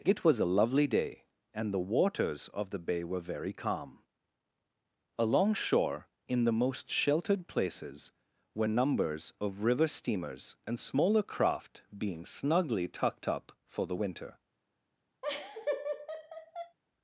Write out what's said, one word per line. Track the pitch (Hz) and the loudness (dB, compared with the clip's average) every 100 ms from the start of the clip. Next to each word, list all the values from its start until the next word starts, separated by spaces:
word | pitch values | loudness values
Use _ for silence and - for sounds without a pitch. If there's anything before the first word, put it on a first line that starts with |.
It | 170 202 | 2 4
was | 165 117 | 6 6
a | 90 | 4
lovely | 95 117 135 147 | 4 4 4 4
day | 107 76 - _ _ _ | 2 2 -6 _ _ _
and | 107 110 | -4 -2
the | 98 92 | 0 0
waters | 117 190 - 90 73 - | 2 2 2 -2 -2 -6
of | 98 98 | -6 -4
the | 98 | -4
bay | 85 87 | -2 -2
were | 85 92 | -2 -4
very | 85 76 85 | -4 -4 -4
calm. | - 113 156 143 127 _ _ _ _ _ _ _ _ _ _ _ - | -4 -2 -2 -6 -16 _ _ _ _ _ _ _ _ _ _ _ -2
Along | 113 139 202 | 2 4 2
shore | 208 - 120 80 71 - _ - | 0 2 2 2 -2 -10 _ -4
in | 123 | 0
the | 117 | 2
most | 113 127 127 - | 2 0 -2 -4
sheltered | - - 151 - 196 | 0 2 2 2 -2
places | 175 123 92 - 73 69 - _ _ _ _ | 0 -2 -2 -2 -10 -10 -12 _ _ _ _
were | 107 110 | -2 0
numbers | 110 135 123 85 78 - _ | 2 2 2 0 -2 -8 _
of | 104 98 | -4 0
river | 110 123 156 | 0 2 2
steamers | - - 104 76 67 - - - | 0 -2 -2 -4 -8 -12 -12 -8
and | 117 | -6
smaller | - 135 175 214 | -2 2 4 2
craft | - - 95 71 - - _ 101 | 0 2 2 2 -6 -20 _ -6
being | 104 82 | -4 -4
snugly | 85 - 139 170 165 104 87 | -4 -2 2 2 2 0 0
tucked | - 123 - - | 0 -2 0 -4
up | 76 - - _ | -4 -6 -20 _
for | - 87 | -4 -2
the | |
winter. | 90 101 90 78 - _ _ _ _ _ _ _ _ 571 605 807 440 453 587 587 571 605 640 - 640 640 679 679 _ _ _ | -2 -2 -4 -12 -14 _ _ _ _ _ _ _ _ -8 -8 -10 -6 -4 -2 -4 -6 -8 -12 -12 -18 -14 -14 -14 _ _ _